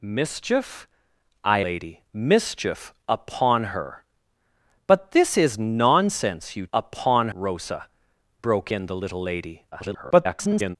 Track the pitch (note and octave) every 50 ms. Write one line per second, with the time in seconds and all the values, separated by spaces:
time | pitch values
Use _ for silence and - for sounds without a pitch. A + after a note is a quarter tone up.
0 | - G#2 G#2 B2 D3+ - - - - - A#3 C4+ B3+ - - - - _ _ _
1 | _ _ _ _ _ _ _ _ - G2+ G#2 G2+ F#2+ F2+ F2 E2+ E2+ E2 D#2+ _
2 | _ _ - G#2+ A2+ C#3 G3 A3+ - - - - - F#2+ E2+ - - - _ _
3 | _ - A2 - - - - - C3 B2 A#2+ A#2 A2 G2 F#2+ F#2+ D2 C2 - -
4 | _ _ _ _ _ _ _ _ _ _ _ _ _ _ _ _ _ - F#3+ F#3
5 | - _ - E4 F4+ - - G#3 D#3+ C#3 G#2 G#2+ A2 A2 A2+ A2+ A#2+ B2 D3 F3
6 | G3 G3+ - - - G#2 F2+ E2 - - - G#2 F#2+ - - A2+ - - - -
7 | - C3 B2 A#2+ A2+ A2+ G2 F2+ F#2+ G2 F2+ E2 - - F2+ C#2+ - _ _ _
8 | _ _ _ _ _ _ _ _ - A#2+ A2 G2+ - - A2 G2+ F#2+ F2 F#2 F#2+
9 | F#2+ F#2 F2+ F2+ F2+ F2+ F2+ F2 - E2 E2 - _ _ - - - G2+ G2 -
10 | - - - F3+ E3+ F2+ - - - G3+ G#3 G#3+ G3+ F#2 F2+